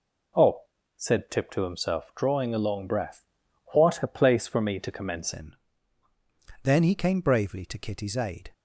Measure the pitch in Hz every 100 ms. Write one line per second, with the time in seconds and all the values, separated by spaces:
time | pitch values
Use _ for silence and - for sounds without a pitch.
0 | _ _ _ - 131 - _ _ _ _
1 | - 113 - - - - 92 87 - 80
2 | - - 131 143 123 110 104 101 95 104
3 | 80 - _ _ _ _ - 151 160 -
4 | 135 - 131 117 - 120 107 95 - -
5 | 95 85 80 - 78 _ _ _ _ _
6 | _ _ _ _ - - 131 143 170 196
7 | 180 190 156 120 101 98 90 - - -
8 | 104 117 110 90 - _